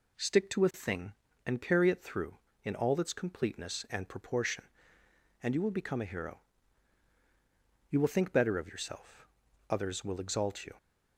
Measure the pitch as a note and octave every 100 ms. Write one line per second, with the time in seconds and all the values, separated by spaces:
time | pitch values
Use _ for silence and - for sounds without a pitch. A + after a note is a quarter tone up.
0 | _ - - G3+ G3 - F#3 - - F#2+
1 | F#2 - _ _ - B2 - F3 F3+ F3+
2 | - G2+ D#2 - _ _ G#2+ - A#2+ C#3+
3 | E3+ - F3+ - A2+ - F2 - - G2+
4 | F#2+ G2 - B2 A#2 - - _ - _
5 | _ _ _ _ A#2+ C#3 G#3+ F#3 - B2+
6 | G2+ F2+ D#2+ - _ _ _ _ _ _
7 | _ _ _ _ _ _ _ _ _ C#3+
8 | D3 F#3+ F#3 C3 A#2 F#2 D#2 - - -
9 | - - - _ _ _ _ G#2+ F#2+ F#2
10 | G2+ F#2 F#2+ A2 G2+ - - - _ _
11 | _